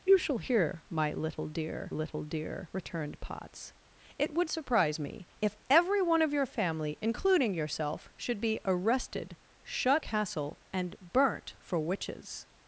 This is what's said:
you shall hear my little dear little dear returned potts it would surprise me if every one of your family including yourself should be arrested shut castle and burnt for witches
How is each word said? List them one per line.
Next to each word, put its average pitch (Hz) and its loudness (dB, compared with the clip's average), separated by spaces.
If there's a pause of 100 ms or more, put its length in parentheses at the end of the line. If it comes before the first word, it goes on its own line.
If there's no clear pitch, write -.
you 381 10
shall 262 0
hear 170 2
my 156 0
little 156 -4
dear 156 -4
little 151 -4
dear 156 -4
returned 156 -6
potts - -10 (460)
it 302 0
would 330 2
surprise 180 0
me - -6 (120)
if 214 0 (140)
every 349 6
one 330 4
of 294 2
your 285 2
family 160 -2
including 240 2
yourself 156 -4
should 226 -2
be 220 0
arrested 190 0 (280)
shut - 2
castle 196 -2 (140)
and 180 -2 (160)
burnt 254 2
for - -4
witches - -4 (220)